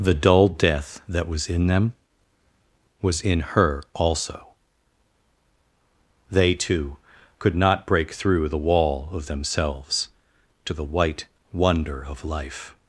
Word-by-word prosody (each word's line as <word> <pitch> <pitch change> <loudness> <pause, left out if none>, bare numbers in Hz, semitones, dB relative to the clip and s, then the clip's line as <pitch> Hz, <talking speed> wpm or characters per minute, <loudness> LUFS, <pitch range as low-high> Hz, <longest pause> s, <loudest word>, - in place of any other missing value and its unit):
The 95 -2 +3
dull 95 +5 +7
death 75 -5 0
that 85 -1 -3
was 80 -3 -3
in 85 0 0
them 100 +6 +2 1.1
was 90 -4 +1
in 90 -5 +1
her 70 -2 +2
also. 80 -1 -2 1.8
They 90 -1 +4
too 80 -5 -2 0.4
could - - +1
not 95 +2 +3
break 80 -1 +1
through 85 -6 0
the 80 - -3
wall 75 -3 +1
of 90 -6 -8
themselves 70 -1 -2 0.6
to - - -3
the 75 - -6
white 80 +1 -1 0.3
wonder 80 -6 0
of 70 0 -12
life. 80 -1 -9
80 Hz, 125 wpm, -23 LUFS, 75-90 Hz, 1.8 s, dull